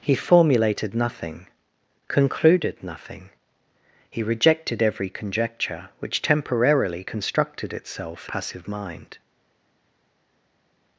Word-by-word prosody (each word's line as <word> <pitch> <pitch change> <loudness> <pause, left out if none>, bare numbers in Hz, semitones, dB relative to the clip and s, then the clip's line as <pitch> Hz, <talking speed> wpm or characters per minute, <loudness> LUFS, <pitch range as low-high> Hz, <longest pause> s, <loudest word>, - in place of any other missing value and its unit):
He 140 - +3
formulated 115 - +4
nothing; 120 -9 -4 0.6
concluded 160 +4 +3
nothing; - - -12 0.8
he 115 - -4
rejected 115 +3 +2
every 100 -4 0
conjecture 115 +4 -4
which - - -3
temporarily 125 - +2
constructed 105 +1 -3
itself 85 +1 -9
passive 90 +2 -7
mind. 100 -5 -9
115 Hz, 80 wpm, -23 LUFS, 100-140 Hz, 0.8 s, formulated